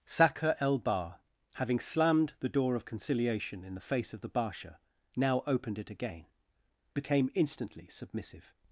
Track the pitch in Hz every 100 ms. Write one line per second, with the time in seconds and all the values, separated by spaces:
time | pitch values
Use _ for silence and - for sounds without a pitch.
0 | - - 160 - 156 - 139 139 120 98
1 | 85 87 _ _ _ - 123 123 - 160
2 | 160 160 156 - 127 143 127 123 - 110
3 | - 120 120 110 - 98 95 95 - 131
4 | 113 107 113 123 110 - 85 80 _ _
5 | _ - 135 127 147 131 117 104 101 104
6 | 117 82 80 _ _ _ _ _ _ -
7 | - 143 131 196 151 - 110 - 90 -
8 | 107 110 - 80 - _ _